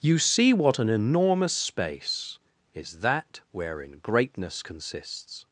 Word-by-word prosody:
You 165 +2 +4
see 235 +10 +6
what 145 - +3
an 115 -3 +1
enormous 175 - +2
space." 80 - -3 0.4
"Is - - -13
that - - -2
wherein 75 -5 -9
greatness 105 -7 -1
consists?" 80 -1 -11
120 Hz, 120 wpm, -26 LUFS, -, 0.4 s, see